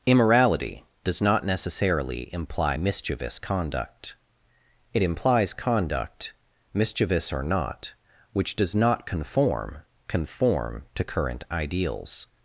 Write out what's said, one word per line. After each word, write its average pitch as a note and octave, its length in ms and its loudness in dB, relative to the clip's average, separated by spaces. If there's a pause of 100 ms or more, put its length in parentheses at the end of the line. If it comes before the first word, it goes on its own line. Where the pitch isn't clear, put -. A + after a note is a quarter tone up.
Immorality A#2+ 760 4 (200)
does - 180 0
not G2+ 240 2
necessarily E2 880 0
imply D#2+ 420 -2
mischievous E2 640 -2
conduct: D#2 760 -4 (800)
it G#2 100 2
implies G2+ 520 2
conduct, D#2 800 -2 (380)
mischievous F#2+ 640 0
or C2+ 80 -2
not, D#2+ 540 -4 (360)
which F#2+ 240 -2
does G2 200 0
not A2+ 320 2
conform D2+ 760 -2 (240)
conform C#2+ 800 0 (120)
to - 60 -2
current B1+ 480 -2
ideals. D#2 760 -4 (160)